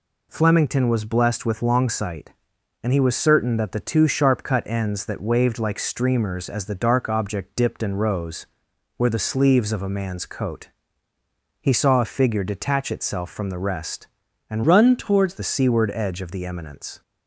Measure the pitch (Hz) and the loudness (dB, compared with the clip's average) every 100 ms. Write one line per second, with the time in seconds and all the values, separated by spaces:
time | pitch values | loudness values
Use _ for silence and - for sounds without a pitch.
0 | _ _ _ - 160 165 147 143 123 113 | _ _ _ 2 4 6 4 2 2 0
1 | 107 113 120 - 117 107 120 123 127 - | 0 2 2 0 -2 -2 0 2 0 -2
2 | 95 82 - _ _ _ _ _ 120 139 | -6 -6 -14 _ _ _ _ _ 0 2
3 | 131 - 156 151 123 113 107 107 - 156 | 2 2 4 4 2 -2 -2 -4 -2 2
4 | 156 - 139 127 - 127 - 117 107 104 | 2 4 2 2 0 -2 0 -2 -2 -2
5 | - 104 104 120 127 117 107 101 - - | -6 -6 0 2 2 0 -4 -4 -8 -2
6 | 127 127 104 90 - 101 95 98 117 127 | 0 2 0 -4 -6 -8 -6 -2 2 0
7 | - 110 101 104 - - 120 - 107 98 | 0 -2 -2 -6 -6 0 0 0 -2 0
8 | 107 92 82 82 - _ _ _ _ _ | 0 0 -4 -10 -16 _ _ _ _ _
9 | 120 107 - 131 139 127 104 104 98 98 | 0 0 -4 2 4 4 2 -4 -4 -4
10 | 95 92 - - 98 78 - _ _ _ | -4 -6 -10 -6 -6 -6 -16 _ _ _
11 | _ _ _ _ _ _ 139 123 139 131 | _ _ _ _ _ _ 0 2 4 2
12 | 117 - 131 107 95 98 - 139 - 110 | 0 0 0 0 -4 -6 -4 -4 -4 -8
13 | - 95 87 - 98 90 98 87 82 - | -6 -6 -6 -6 -6 -4 -4 -4 -8 -12
14 | - _ _ _ _ 110 127 190 247 247 | -16 _ _ _ _ -2 4 6 6 2
15 | - 202 190 - 101 - 131 117 110 104 | 0 0 0 -4 -6 0 2 2 0 -2
16 | 104 90 90 92 90 90 78 71 - - | -4 -4 -8 -6 -6 -8 -10 -14 -16 -18
17 | _ _ | _ _